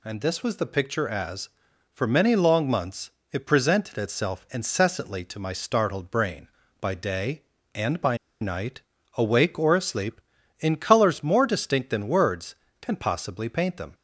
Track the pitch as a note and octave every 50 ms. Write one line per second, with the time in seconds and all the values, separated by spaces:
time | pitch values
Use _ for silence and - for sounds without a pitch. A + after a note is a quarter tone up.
0 | _ A2+ A2 G#2+ A#2 D#3 F3 - - A#3+ G3+ - D#3+ - - C#3 C3+ C#3 - D#3+
1 | D3 A2 G#2+ G2+ F#2 E2+ F#2 G2 - - _ _ _ _ _ _ _ _ _ -
2 | C3+ A2 A#2+ D3+ G3 A#3+ A#3+ G3+ F3 E3 E3 E3 D3+ C3 B2 G2 E2+ F2+ F#2+ -
3 | - - _ _ _ _ - C3 - - D3+ C#3+ A#2+ C#3+ F3+ G#3+ G3+ - - -
4 | G#2 G2 - - G#2+ F#2+ F#2+ - _ _ - B2 A2 - - - F#3 F3 F3 -
5 | - - G2 F#2 F2+ _ - G#2+ F#2+ F#2+ F#2 - - - - A#2 A2 G2 F#2+ G2
6 | F2+ - - A#2 A2 F#2+ F#2 - - _ _ _ _ _ _ _ - G2 F#2+ F2
7 | F#2+ G2+ F#2+ F#2+ G2 A#2+ D#3 D#3 _ _ _ _ _ _ _ A2 G#2+ A#2+ D#3 F3
8 | - C3+ B2 A#2 _ _ _ _ A2 G2 F2+ F2+ G#2 B2+ _ - _ _ _ _
9 | _ _ _ - A#2 G#2 A#2 A#2 D3+ E3 E3+ - D#3+ D#3 E3+ F#3+ F#3 - - G#2+
10 | G2 A2 - - _ _ _ _ _ _ _ _ - D#3+ D#3+ D3+ - - A3 A3+
11 | G#3+ F#3 D3 - - D3 F3+ A#3+ C4+ A3+ A3 - - - C#3 C3+ B2 - - G#2
12 | G2+ G#2 D3+ G3 F3 A2+ F2+ E2+ - - - _ _ _ _ _ - - G#3+ -
13 | - G#2+ F2 E2+ - - F2+ F#2+ A2 A#2 - E3 F3 F#3 F3 - E2 D2 D2 _